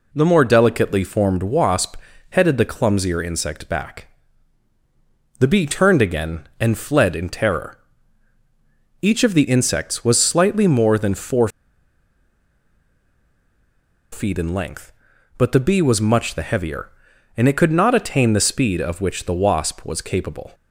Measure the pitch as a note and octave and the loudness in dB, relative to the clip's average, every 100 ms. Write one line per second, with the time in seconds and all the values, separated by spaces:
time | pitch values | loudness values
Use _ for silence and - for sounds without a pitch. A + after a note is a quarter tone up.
0 | _ C#3+ D#3+ E3+ A#2+ A#2 A#2 - A2 G2+ | _ 0 4 4 6 6 4 2 0 0
1 | F#2 - G2 F#2 F#2+ D3 B2+ F#2 - - | -2 0 0 0 -2 0 0 0 -4 -10
2 | - - _ - F3 B2+ G#2+ - A2+ G2+ | -18 -20 _ 0 2 2 -2 0 0 0
3 | F#2 E2+ E2+ E2+ D#2+ D#2 - F2+ - - | -2 -4 -4 -6 -8 -10 -6 -8 -8 -18
4 | - _ _ _ _ _ _ _ _ _ | -20 _ _ _ _ _ _ _ _ _
5 | _ _ _ _ C3 G3+ D3 - F#3+ E3+ | _ _ _ _ 2 2 0 2 4 4
6 | G2+ D#2+ D#2+ E2 - _ A2+ A2 - D3 | 2 -2 -6 -8 -14 _ -2 -2 0 2
7 | G2+ D#2+ F2 - A2 E2 - - _ _ | 2 0 -8 -2 -2 -2 -8 -20 _ _
8 | _ _ _ _ _ _ _ _ _ _ | _ _ _ _ _ _ _ _ _ _
9 | F#3+ A3+ A#3+ E3 C3 B2+ - D#2 - - | -2 2 2 2 2 2 0 -4 -6 -4
10 | A#2 A#2+ - E3 F#3+ G#3+ G3 B2+ A2 G#2+ | 0 2 2 2 0 2 2 4 4 2
11 | G#2 G2 - B2+ A2+ - _ _ _ _ | 0 -4 -2 0 0 -2 _ _ _ _
12 | _ _ _ _ _ _ _ _ _ _ | _ _ _ _ _ _ _ _ _ _
13 | _ _ _ _ _ _ _ _ _ _ | _ _ _ _ _ _ _ _ _ _
14 | _ - G#2+ F2+ E2 F#2+ D2 D2 - _ | _ -8 -6 -4 -4 -6 -8 -12 -20 _
15 | _ _ _ - B2+ - B2+ G3 D3 G#2+ | _ _ _ -2 0 2 0 0 0 0
16 | G#2+ A#2 - - - A2 E2+ C#2+ - _ | 2 0 -2 -10 -6 -6 -6 -10 -14 _
17 | _ _ _ - B2+ C#3+ E3 D#3+ A3 A#3+ | _ _ _ 0 0 2 0 2 2 0
18 | - C#3+ A#2+ G#2 - - B2 E2+ D#2 E2+ | 0 0 2 2 0 -2 -2 -2 -4 -4
19 | F#2 - - F2+ G2+ E2 D2+ - - D#2+ | -6 -6 -6 0 0 0 -4 -10 -10 -10
20 | - F#2+ E2 D2+ - _ _ | -4 -6 -6 -14 -18 _ _